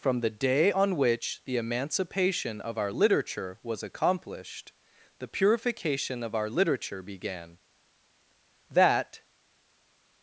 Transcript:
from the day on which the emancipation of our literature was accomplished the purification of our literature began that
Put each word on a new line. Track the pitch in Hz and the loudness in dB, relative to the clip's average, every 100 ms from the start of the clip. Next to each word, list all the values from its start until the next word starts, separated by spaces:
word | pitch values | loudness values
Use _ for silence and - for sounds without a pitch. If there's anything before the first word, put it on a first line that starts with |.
from | 139 127 | 0 0
the | 113 107 | -2 0
day | 131 135 180 | 0 4 2
on | 190 202 170 | 2 0 4
which | 127 117 - - | 2 2 -2 -10
the | - 123 | -4 -2
emancipation | 113 120 143 - 185 196 202 175 120 107 | 0 -2 -2 -4 -4 0 0 0 -6 -6
of | 113 110 | -6 -2
our | 101 | -2
literature | 117 208 180 - - 92 92 | 2 4 4 0 -6 -8 -8
was | 117 110 | -6 -6
accomplished | 101 - 165 185 - 90 92 - - _ _ _ _ _ | -6 0 0 0 -4 -10 -10 -14 -16 _ _ _ _ _
the | 127 | -10
purification | - 196 220 247 233 165 135 - 123 | 2 4 4 0 -2 -2 -2 -4 -4
of | 117 110 | -2 -2
our | 107 | 0
literature | 127 180 135 - 95 | 2 2 2 -2 -8
began | 92 95 98 90 85 85 _ _ _ _ _ _ _ _ _ _ _ | -10 -6 -6 -6 -10 -18 _ _ _ _ _ _ _ _ _ _ _
that | 143 175 123 - - _ _ _ _ _ _ _ _ _ _ | 4 6 4 -2 -14 _ _ _ _ _ _ _ _ _ _